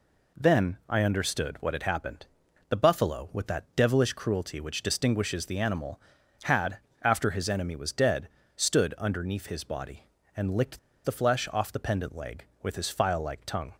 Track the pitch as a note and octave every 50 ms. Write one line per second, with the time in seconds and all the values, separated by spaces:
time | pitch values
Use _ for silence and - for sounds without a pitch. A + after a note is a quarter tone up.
0 | _ _ _ _ _ _ _ - C3+ D#3+ E3 A#2+ F#2+ F2+ F#2 - _ - - A2
1 | G#2 G2+ G2 G2 F#2 - - - D#2+ C#2+ - - - E2 D#2 D#2 - G2 E2+ D#2+
2 | - B1+ - - - _ _ _ _ _ _ _ _ _ - G#2 D3+ D#3+ E3+ -
3 | B2 E2 C#2+ B1 C2+ - - G#2 G2 - F2 - - _ _ - A#2+ A#2 B2 C3+
4 | C3 - - - - A#2 G#2 F#2 F2 - - D2+ D2+ D#2 - - - G2 - -
5 | - B2 A#2 G#2 G2+ - - F2 - - F#2 F#2+ A2 A2+ G2 E2+ D2 C#2 - _
6 | _ - _ _ _ _ _ _ - - C#3+ G#2+ F2 E2+ - - _ _ _ _
7 | - A#2 A2+ - - G#2+ E2+ G2 F2 G#2 G2+ F#2+ F2+ F2 E2 C#2+ C#2 D2+ - -
8 | C3 B2 F2 C2+ F2+ - _ _ _ _ _ - - - - D3 F#2+ D#2+ - -
9 | G#2+ G#2 F#2+ F2 F2 F#2 G2 G2+ - - F2 D#2 - - D#2 C#2 C2+ B1 C2 -
10 | _ _ _ _ _ _ _ - G2+ F#2 F#2 G#2+ C3+ - - - _ _ _ _
11 | _ - - - B2 A#2+ B2 B2+ - - - G#2+ G#2+ - - - - - G#2+ F#2+
12 | F2 D2 F2 E2+ C#2+ A#1+ A#1 - - _ _ _ - G2+ - - E2+ - - -
13 | G#2 F#2+ F2+ E2 D#2 D2 C#2 - - - - F#2+ D2 C#2 -